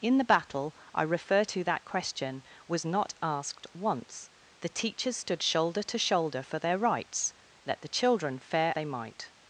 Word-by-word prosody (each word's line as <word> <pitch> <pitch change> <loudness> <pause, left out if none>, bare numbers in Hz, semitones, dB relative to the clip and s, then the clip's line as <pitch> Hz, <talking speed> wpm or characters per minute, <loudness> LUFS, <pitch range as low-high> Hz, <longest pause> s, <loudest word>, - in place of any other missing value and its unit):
In 245 +5 +5
the 270 - +5
battle 155 - +3 0.2
I - - +3
refer 175 +5 +3
to 190 -3 -3
that 175 -3 0
question 135 -8 -3 0.2
was 170 -1 -1
not 190 +6 0
asked 145 -3 -3
once. 205 +6 -4 0.3
The 170 - -3
teachers 230 +6 -1
stood 180 -6 -2
shoulder 170 +5 +3
to 220 +4 -3
shoulder 165 -10 +2
for 145 +4 -5
their 170 +3 +1
rights, 235 +2 +1 0.3
let - - -3
the - - -9
children 205 - +2
fare 165 +4 +1
they 155 -1 -2
might. 125 -6 -8
170 Hz, 170 wpm, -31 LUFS, 155-205 Hz, 0.3 s, In